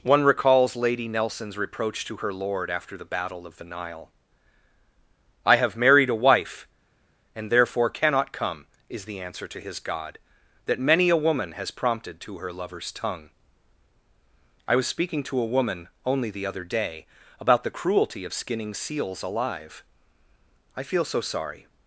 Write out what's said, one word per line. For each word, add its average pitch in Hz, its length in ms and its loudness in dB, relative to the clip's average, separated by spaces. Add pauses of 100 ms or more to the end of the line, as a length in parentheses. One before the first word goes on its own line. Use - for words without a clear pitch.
One 143 200 6
recalls 131 520 6
Lady 120 320 0
Nelson's 110 520 -4
reproach 107 460 -4
to 110 120 -8
her 101 160 -4
lord 95 380 -2
after 90 260 -6
the 85 80 -12
battle 90 400 -6
of 85 120 -14
the 87 60 -14
Nile. 85 480 -10 (1300)
'I 120 120 8
have 117 200 0
married 131 320 6
a 120 60 2
wife, 110 520 4 (680)
and 107 160 -6
therefore 120 380 4
cannot 143 420 2
come,' 82 360 -4 (200)
is 104 180 -10
the 104 140 -8
answer 90 280 -8
to - 120 -12
his 90 200 -10
God 80 400 -6 (460)
that 120 140 0
many 165 300 4
a 170 80 4
woman 147 360 0
has 98 180 -8
prompted 110 500 -4
to 101 160 -10
her 90 160 -8
lover's 90 360 -10
tongue. 87 420 -6 (1300)
I 120 120 4
was 127 100 0
speaking 139 360 -4
to 131 160 -2
a 120 60 2
woman 110 440 -2 (160)
only 127 260 0
the 98 140 -6
other 95 180 -6
day 90 420 -4 (320)
about 120 280 2
the 117 60 0
cruelty 170 520 0
of 87 100 -8
skinning 110 400 -6
seals 104 500 -6
alive. 98 640 -6 (880)
'I 131 80 -6
feel 175 220 0
so 123 160 -2
sorry 78 460 -6 (200)